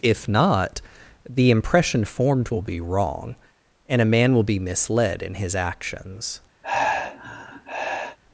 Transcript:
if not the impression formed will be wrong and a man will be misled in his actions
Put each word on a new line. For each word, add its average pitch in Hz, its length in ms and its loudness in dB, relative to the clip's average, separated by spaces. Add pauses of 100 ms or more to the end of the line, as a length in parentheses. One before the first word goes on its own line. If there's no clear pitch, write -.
if 113 260 0
not 107 540 2 (480)
the 127 220 4
impression 117 540 4
formed 127 440 0
will - 140 -4
be 90 200 -6
wrong 90 540 -2 (520)
and 123 140 2
a 113 40 6
man 117 280 4
will 117 100 6
be 101 160 0
misled 92 640 -2
in 92 120 -10
his 95 200 -4
actions - 840 -8 (1900)